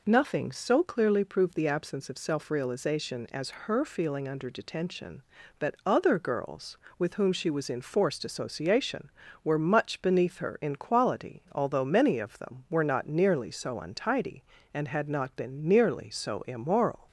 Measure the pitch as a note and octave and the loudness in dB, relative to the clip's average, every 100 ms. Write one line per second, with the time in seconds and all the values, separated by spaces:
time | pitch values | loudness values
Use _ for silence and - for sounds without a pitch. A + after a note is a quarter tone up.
0 | - A#3 C#4+ D#3 B2+ - - B3 F4 - | 6 4 4 -2 -4 -6 2 2 2 2
1 | G#3+ G3+ G3 - F3+ - D#3 D3 - C#3 | 4 4 2 2 2 2 0 -2 -4 -10
2 | - C3 - D#3 - D3+ B2+ B2 D3+ D3+ | -8 -8 -4 -4 -2 -2 -2 -2 -2 -2
3 | - B2 A#2 C3+ C3+ - - A3 D4+ - | -4 -8 -6 -8 -8 -10 -2 -2 -2 -2
4 | D#3+ C#3+ C3+ C#3 B2+ - - D#3 E3+ - | -2 -2 -6 -6 -8 -10 -8 -6 -6 -8
5 | - E2 _ - - _ D3 - - C4 | -12 -14 _ -20 -20 _ -4 -2 2 4
6 | F#4 F#3+ - A2+ E2+ D2 - - - _ | 6 2 0 -2 -4 -12 -14 -18 -20 _
7 | F3 - G3 F3+ F3 C#3+ C3+ A#2+ - G#3 | -4 2 0 2 0 -2 -2 -6 -2 2
8 | F3 - - - A2+ - D#3 A#3 - - | 2 0 -8 -6 -8 -4 2 2 2 -8
9 | - - - - D3+ D#3 D#3 G#3+ - - | -12 -20 -20 -6 0 2 6 4 4 -2
10 | F#3+ F#3 F3 - B2+ - D3 C#3+ - A#3+ | 2 4 2 0 -6 -4 -6 -6 0 2
11 | A#3+ A#2 - - _ - C#3 C#3+ C3+ G3 | 4 0 -8 -16 _ -2 0 0 4 4
12 | C#4+ C3 G#2+ - - B2+ - D#3+ D3+ C3 | 4 2 -4 -10 -14 -14 -2 0 2 0
13 | - D#3 G3 D#3 A2 - C3 A2+ F2 - | 0 2 4 2 -2 -8 -6 -6 -8 -6
14 | - C4 F#3 - _ - _ C#3+ D3 D3+ | -2 -2 -2 -10 _ -20 _ -6 -4 -4
15 | D3 D3 C3 - A#2+ C3+ D#3 G#3+ G#3+ - | -2 -4 -4 -6 -8 -4 4 6 6 0
16 | - - - G#2 - A#2+ C3 G#3+ F#3+ - | -8 -8 -6 -6 -6 -8 0 2 2 -2
17 | - | -16